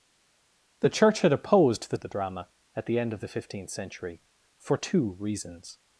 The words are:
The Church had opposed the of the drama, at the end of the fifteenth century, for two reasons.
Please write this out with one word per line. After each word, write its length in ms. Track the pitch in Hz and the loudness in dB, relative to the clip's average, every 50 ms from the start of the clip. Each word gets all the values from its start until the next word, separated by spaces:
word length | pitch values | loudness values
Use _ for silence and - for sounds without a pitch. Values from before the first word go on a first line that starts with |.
| _ _ _ _ _ _ _ _ _ _ _ _ _ _ _ _ | _ _ _ _ _ _ _ _ _ _ _ _ _ _ _ _
The 100 | - 135 | 0 0
Church 300 | - - 220 220 208 - | 4 6 6 6 6 4
had 100 | - 170 | 4 4
opposed 580 | 139 123 - - 127 127 131 127 110 - - - | 4 2 2 4 6 6 6 6 4 0 -4 -6
the 60 | |
of 80 | - 113 | -6 -6
the 80 | - 92 | -6 -8
drama, 400 | - 104 95 95 92 90 90 _ _ _ _ _ _ | -6 -6 -6 -4 -6 -10 -12 _ _ _ _ _ _
at 100 | - - | -8 -4
the 120 | - 117 117 | -2 -2 -2
end 140 | 120 117 | -2 -2
of 80 | 110 95 | -6 -8
the 80 | 117 - | -10 -8
fifteenth 420 | - 117 - _ - 101 92 87 | -8 -10 -10 _ -14 -12 -12 -10
century, 500 | - - 98 90 - - - 90 85 - _ _ _ _ _ _ _ _ | -10 -10 -10 -10 -10 -12 -12 -12 -12 -14 _ _ _ _ _ _ _ _
for 180 | - - 143 | -4 -2 -2
two 420 | - - - - 180 127 101 90 92 | -2 -2 0 0 0 0 0 -4 -6
reasons. 580 | 101 104 104 95 - - - - - - - _ _ _ _ | -6 -6 -6 -6 -8 -12 -16 -16 -20 -20 -20 _ _ _ _